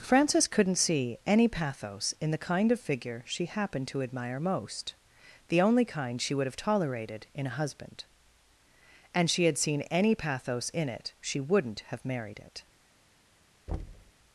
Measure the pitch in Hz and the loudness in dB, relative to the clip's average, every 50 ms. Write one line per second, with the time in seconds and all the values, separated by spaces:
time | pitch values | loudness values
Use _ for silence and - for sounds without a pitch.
0 | - - 254 262 302 294 - 330 - - - - 202 185 185 - - - 170 143 | 2 6 6 6 6 6 4 4 4 4 4 2 4 4 4 2 2 2 2 2
1 | 127 120 110 - _ - 202 220 233 226 - 165 165 139 127 - - 104 101 98 | 2 0 -4 -4 _ 4 6 6 6 4 2 0 -4 -4 -4 -6 -8 -8 -8 -6
2 | - - - _ 156 156 156 156 - - 175 185 214 226 240 226 - - 143 120 | -6 -6 -4 _ -2 -2 -2 -2 -2 -2 0 2 4 4 2 2 0 -4 -4 -4
3 | - 123 117 117 - - - - 175 160 - 214 208 190 - 139 135 - - 139 | -4 -8 -10 -10 -10 -10 -6 -6 -6 -4 -2 -4 -4 -2 -4 -4 -6 -4 -4 -4
4 | 131 120 127 127 123 120 127 135 160 185 185 135 101 - - - - - - _ | -4 -4 -4 -6 -6 -6 -6 -4 -2 -2 -2 -2 -4 -6 -10 -10 -10 -12 -14 _
5 | _ _ _ - - - - - _ - 170 170 180 214 240 247 240 - - 156 | _ _ _ -20 -20 -20 -20 -20 _ 0 4 4 6 6 6 4 2 2 -2 -6
6 | 135 120 120 123 - - 143 139 135 131 - - - 214 214 202 175 139 127 117 | -4 -4 -4 -4 -2 -2 0 0 0 -2 -4 -4 -2 0 2 2 2 0 -2 -4
7 | 110 107 110 110 - _ _ 147 139 135 117 135 156 135 - - - - - - | -6 -8 -10 -12 -14 _ _ -6 -6 -4 -2 -2 -2 -4 -4 -10 -18 -18 -16 -18
8 | - _ _ _ _ _ _ _ _ _ _ _ _ _ _ _ _ - - - | -20 _ _ _ _ _ _ _ _ _ _ _ _ _ _ _ _ -20 -20 -20
9 | - _ - 180 175 156 - - 175 165 147 - - 156 147 143 - - 156 175 | -20 _ 0 2 2 2 2 4 2 2 2 2 0 0 0 -2 -2 -2 0 2
10 | 202 220 220 - - 160 135 127 - - 123 120 - - - 165 160 131 107 - | 4 4 2 2 0 -4 -4 -4 -4 -4 -4 -4 -4 -4 -4 -2 -2 -2 -4 -6
11 | - - _ _ - - - 143 135 143 196 202 147 117 104 - - - 135 117 | -10 -12 _ _ -10 -6 -4 -4 0 4 2 2 2 0 -8 -8 -10 -10 -10 -6
12 | - 131 131 123 110 101 104 - - - _ - - _ _ _ _ _ _ _ | -4 -4 -4 -4 -6 -8 -12 -16 -18 -16 _ -16 -18 _ _ _ _ _ _ _
13 | _ _ _ _ _ _ _ _ _ _ _ _ _ - - - - - - - | _ _ _ _ _ _ _ _ _ _ _ _ _ -8 -8 -8 -8 -14 -16 -20
14 | - - _ _ _ _ | -20 -20 _ _ _ _